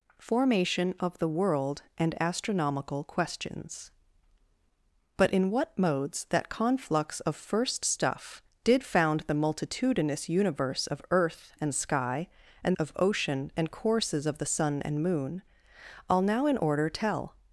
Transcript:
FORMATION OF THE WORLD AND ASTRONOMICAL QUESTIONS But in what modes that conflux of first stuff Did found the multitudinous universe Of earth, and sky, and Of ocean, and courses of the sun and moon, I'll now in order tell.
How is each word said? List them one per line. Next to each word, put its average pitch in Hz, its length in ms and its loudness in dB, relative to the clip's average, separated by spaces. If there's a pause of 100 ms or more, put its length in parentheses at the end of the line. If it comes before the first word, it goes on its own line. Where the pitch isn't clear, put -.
(180)
FORMATION 190 800 2
OF 180 200 -4
THE 165 80 2
WORLD 151 560 0 (120)
AND 165 240 0
ASTRONOMICAL 151 840 0
QUESTIONS - 880 -6 (1200)
But 190 160 6
in 190 200 4
what 254 260 -2
modes 147 540 0
that - 180 0
conflux 220 720 0
of 156 160 0
first - 500 -2
stuff - 560 -2 (220)
Did 254 200 4
found 156 380 2
the 151 140 -2
multitudinous 156 920 0
universe 165 600 0
Of - 240 -6
earth, 170 500 0
and 147 140 -2
sky, 131 540 -2 (340)
and 180 120 4
Of 160 240 -2
ocean, 151 580 0
and 160 160 -2
courses 220 560 -2
of 151 120 -2
the 147 100 -6
sun 147 340 -2
and 151 220 -2
moon, 165 380 -2 (680)
I'll 185 140 4
now 214 240 2
in 285 100 2
order 151 320 0
tell. 175 480 -4 (160)